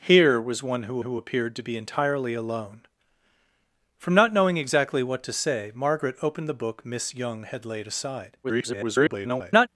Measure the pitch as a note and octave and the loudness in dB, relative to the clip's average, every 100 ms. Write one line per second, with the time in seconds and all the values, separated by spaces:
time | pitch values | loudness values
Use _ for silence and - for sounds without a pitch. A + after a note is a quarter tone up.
0 | - F3+ D#3 A#2+ A#2 A#2 C3 B2 A2 B2+ | 8 8 8 4 0 -6 -4 -4 -4 -6
1 | A#2 A#2+ - B2+ A#2 A#2 A#2+ A2+ A2 - | -4 -6 -2 -2 -2 -6 -6 -8 -6 -2
2 | C#3+ C#3+ B2 A#2 A2+ A2+ G#2 G#2+ _ _ | -2 -2 -4 -4 -4 -6 -8 -16 _ _
3 | _ _ _ _ _ _ _ _ _ _ | _ _ _ _ _ _ _ _ _ _
4 | - F#3 A3+ G#3+ F#3 F3 C3 D3 C#3 C#3+ | 2 4 6 4 2 0 2 2 2 0
5 | B2+ B2+ - - D#3+ B2 G#2 A#2 C#3+ D3+ | -2 -4 -6 -4 -2 -2 -4 -4 -2 0
6 | C3+ C3 D3+ D3+ D#3 C3 A2+ - B2 C#3 | -2 -2 -4 -4 -8 -4 -6 -8 -10 -8
7 | - B2 B2 A2 G#2+ B2+ A2+ A2 G#2 - | -8 -6 -6 -6 -10 -12 -8 -10 -8 -8
8 | C#3 C3 F#2+ _ C3 A#2 - A#2+ A#2 A#2 | -8 -10 -12 _ -4 -2 -4 -6 0 2
9 | D3+ G#2 G2+ B2+ - G#3+ B3 | 2 2 -4 -4 4 4 4